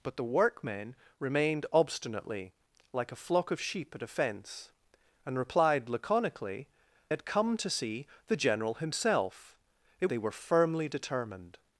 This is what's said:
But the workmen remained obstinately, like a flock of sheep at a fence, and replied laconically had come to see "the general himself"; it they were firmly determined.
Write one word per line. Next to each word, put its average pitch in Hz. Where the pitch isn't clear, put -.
But 131
the 131
workmen 120
remained 147
obstinately, 110
like 123
a 123
flock 175
of 160
sheep -
at -
a 113
fence, 107
and 131
replied 143
laconically 120
had -
come 220
to -
see 120
"the 147
general 113
himself"; 156
it 185
they 120
were 107
firmly 165
determined. 113